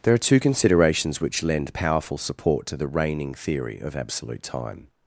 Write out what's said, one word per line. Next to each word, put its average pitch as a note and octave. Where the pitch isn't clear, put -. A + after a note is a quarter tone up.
There A2+
are -
two C3+
considerations E2+
which -
lend D#2
powerful D#2+
support -
to D#2
the C#2+
reigning D2+
theory A#1
of D2
absolute A#1
time. A#1